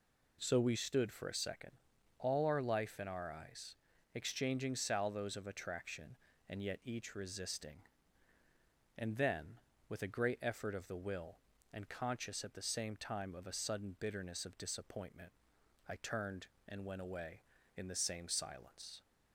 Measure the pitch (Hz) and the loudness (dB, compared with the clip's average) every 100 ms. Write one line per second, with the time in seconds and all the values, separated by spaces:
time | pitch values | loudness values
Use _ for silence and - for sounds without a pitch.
0 | _ _ _ _ - 127 120 113 - 139 | _ _ _ _ 6 8 8 4 4 4
1 | 110 - 92 - - - - - _ _ | 4 0 -4 -2 -2 -4 -12 -16 _ _
2 | _ _ 127 139 151 147 123 110 107 - | _ _ 2 6 6 4 6 4 4 -2
3 | 98 92 85 78 82 - - - _ _ | -2 0 -2 -4 -8 -10 -12 -14 _ _
4 | _ 120 - - 131 131 131 127 - 107 | _ -4 -2 2 2 4 2 0 2 4
5 | 104 104 101 98 98 - - 87 - - | 4 2 0 -2 -4 -4 -4 -4 -4 -8
6 | 80 123 - _ - 98 101 95 - 117 | -10 -14 -20 _ -6 -2 0 -2 -2 -4
7 | - 104 95 98 90 - 76 73 - _ | -4 -6 -6 -4 -4 -4 -6 -12 -20 _
8 | _ _ _ _ _ _ _ _ _ - | _ _ _ _ _ _ _ _ _ -2
9 | 113 110 139 85 80 117 _ _ - 110 | 0 4 4 2 -4 -14 _ _ -8 -4
10 | 101 110 120 123 120 - 107 98 87 92 | -2 4 4 4 0 0 -2 -2 -4 -4
11 | 95 95 82 - _ _ _ 113 101 - | 0 -2 -4 -12 _ _ _ -8 -6 -2
12 | 123 123 - - 101 - - - 110 104 | 0 0 -2 -4 -6 -4 0 0 0 -2
13 | - 107 95 87 92 - - 104 101 90 | -2 -2 -2 -4 -4 -2 0 0 -2 -2
14 | 107 101 90 85 95 - 95 - - - | -2 0 -4 -4 -6 -4 -4 -4 -4 -6
15 | 92 - 90 _ _ _ _ _ - 95 | -6 -8 -14 _ _ _ _ _ -8 -6
16 | - 113 101 95 - _ - 101 98 95 | 0 0 0 -2 -8 _ -10 -6 -4 -4
17 | 92 90 82 - _ - _ - 92 90 | -2 -4 -4 -8 _ -20 _ -6 -4 0
18 | - 87 85 - 71 65 58 - - - | 2 0 0 -2 -2 -8 -12 -14 -12 -12
19 | _ _ _ | _ _ _